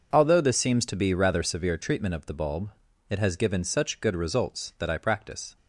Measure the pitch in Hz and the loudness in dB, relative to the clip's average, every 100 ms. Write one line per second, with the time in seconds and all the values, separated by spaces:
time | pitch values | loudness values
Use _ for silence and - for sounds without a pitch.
0 | _ 147 151 175 139 117 131 120 - 95 | _ 4 6 6 4 0 2 0 0 0
1 | 95 90 95 85 80 87 90 82 - 151 | 0 4 4 2 -2 -2 -2 -2 -2 -2
2 | 101 82 - 76 76 76 104 _ _ _ | -2 -4 -8 -6 -4 -4 -8 _ _ _
3 | _ 101 104 85 110 92 87 - 151 - | _ 0 0 0 0 0 -2 -2 -4 -2
4 | 110 87 82 127 87 - - _ 82 80 | -2 0 -2 0 -2 -6 -14 _ -6 -2
5 | - 104 - - - _ | -2 -4 -6 -14 -14 _